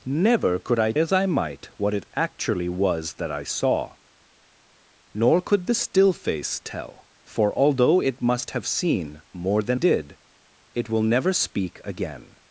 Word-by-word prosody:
Never 155 - +2
could 120 +4 -1
I 110 0 +2
as 160 +2 +2
I 190 0 +3
might, 180 - -2
what 105 0 -1
it 100 -4 -3
actually 90 0 -2
was 90 -4 -1
that - - -5
I - - -5
saw; - - -1 1.2
nor 120 - +4
could 185 -1 0
the 240 - +2
still 195 -4 +4
face 75 - -3
tell, - - -10 0.2
for 105 -2 0
although 145 +4 +5
it 135 -1 -2
must 125 +1 0
have - - -5
seen 80 - -1
more 95 +4 0
than 125 +4 -1
did, 125 - +1 0.6
it 120 -2 -4
will 110 -1 +1
never 125 +11 +2
speak 95 - -1
again. - - -8
120 Hz, 160 wpm, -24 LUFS, -, 1.2 s, although